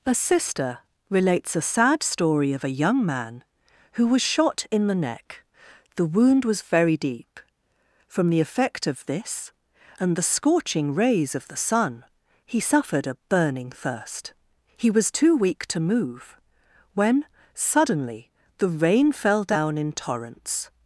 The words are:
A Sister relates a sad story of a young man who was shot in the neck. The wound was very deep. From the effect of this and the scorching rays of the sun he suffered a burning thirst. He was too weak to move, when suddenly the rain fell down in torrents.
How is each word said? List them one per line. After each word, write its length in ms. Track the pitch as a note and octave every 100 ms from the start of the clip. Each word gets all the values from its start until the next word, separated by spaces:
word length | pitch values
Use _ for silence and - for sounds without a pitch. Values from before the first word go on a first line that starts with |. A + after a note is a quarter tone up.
A 120 | -
Sister 640 | A#3+ - F4 - - C3 B2 _ _ _
relates 460 | F#3+ F#3+ F3+ -
a 60 | F3
sad 400 | - - A#3+ D4+
story 520 | - - E3 D3+ C#3
of 100 | C3+
a 80 | C#3
young 340 | C3 D#3+ C4
man 380 | G3 C3 A2+ A#2+ _ _ _ _ _
who 140 | - A#3
was 160 | B3+
shot 420 | - - D#4+ - -
in 160 | G#3+ G#3
the 80 |
neck. 480 | F#3 C#3 A2+ _ - _ _ - - _ -
The 100 | E3+
wound 380 | F3 B3+ C4+
was 180 | B3 G#3
very 340 | - E3 E3+ D#3
deep. 440 | C#3 A#2+ - - _ _ _ _ _ _ _
From 240 | - F3
the 80 | E3
effect 480 | D#3 - B3+ - -
of 180 | C3+ -
this 440 | D3 - - - _ _ _ - -
and 160 | F#3
the 140 | E3+ E3+
scorching 640 | - C#4+ E4+ - E3 D3
rays 420 | C#3+ B3 G#3+ C#3
of 120 | C3+ -
the 100 | C#3+
sun 480 | - A3+ F#3 A#2 - _ _ _
he 160 | _ A#3
suffered 460 | - D4 - D3 C3+
a 100 | B2+ _
burning 400 | F#3 D#3 C3 B2
thirst. 640 | - C#3+ A#2 - - - _ _ _ _ _
He 140 | A#3
was 200 | G#3+ -
too 240 | - D#4+
weak 300 | D#4 F#3+ - -
to 140 | F3+
move, 560 | D#3+ A#3 C#3+ A#2+ - - _ _ _ _ _
when 320 | G3+ G#3 C4+ - _ _
suddenly 720 | - - D4 D#4 E3 B2 A2+ - _ _ _
the 100 | F#3+
rain 440 | D#3+ E3 A3 D4
fell 320 | - G#3 G#3
down 340 | G3 G#3 D#3 D3+
in 140 | D3+
torrents. 760 | D3 - A#2+ A#2 A#2+ - - - _